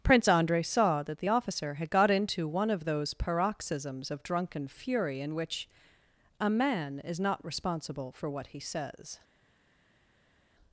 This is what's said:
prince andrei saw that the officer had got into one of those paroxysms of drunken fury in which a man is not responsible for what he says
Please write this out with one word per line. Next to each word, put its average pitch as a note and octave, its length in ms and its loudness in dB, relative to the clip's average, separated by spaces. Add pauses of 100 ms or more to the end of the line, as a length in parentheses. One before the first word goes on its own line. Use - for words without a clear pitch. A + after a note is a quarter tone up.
prince A#3+ 260 8
andrei E3+ 340 6
saw E3 400 2
that D3+ 160 -6
the F#3 120 -2
officer G3 460 -2
had D#3 160 -6
got G3 200 6
into G3 380 2
one F#3+ 220 0
of F3+ 140 0
those D3+ 300 -2
paroxysms D#3 960 -4
of C#3+ 120 -6
drunken F3 460 -4
fury F3 520 -4
in D3 140 -4
which - 340 -6 (720)
a G#3 100 2
man G#3 500 0
is E3+ 200 -6
not G3 240 -2
responsible D3+ 680 -6
for - 180 -6
what C#3 180 -8
he C#3+ 120 -12
says - 580 -8 (1500)